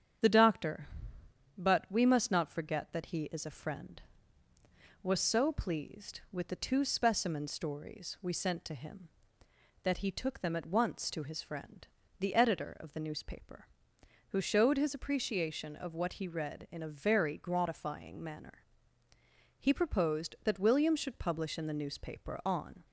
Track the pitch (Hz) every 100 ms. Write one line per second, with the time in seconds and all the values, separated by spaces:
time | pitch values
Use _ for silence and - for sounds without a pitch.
0 | _ _ 220 214 226 - 156 - 147 -
1 | - - - _ _ - 180 185 - 202
2 | 247 254 - 185 156 - 156 156 - 165
3 | - 165 151 160 151 - - 143 - -
4 | - - _ _ _ _ - _ - -
5 | 185 185 - 226 294 294 - 160 - -
6 | - - - 180 180 180 - 269 277 -
7 | 233 214 180 151 147 - 151 143 156 -
8 | 180 - 180 170 185 175 - 143 139 185
9 | 170 _ _ _ _ _ _ _ 185 180
10 | 196 - 262 - 170 165 165 196 233 -
11 | - 160 139 160 - 147 - - - _
12 | _ _ 190 - 240 190 143 - 147 160
13 | 156 151 - - - - - _ _ _
14 | - _ _ 196 - 208 240 277 285 262
15 | - 285 - 196 160 - 156 151 175 160
16 | 175 - 180 160 147 160 - 165 160 143
17 | 202 220 156 - - 175 170 160 156 151
18 | 82 92 165 151 - - _ _ _ _
19 | _ _ _ _ _ _ 262 277 349 208
20 | 165 156 165 - - 185 202 277 311 311
21 | - - 185 160 160 - 156 151 143 -
22 | - - - - - 175 - 175 -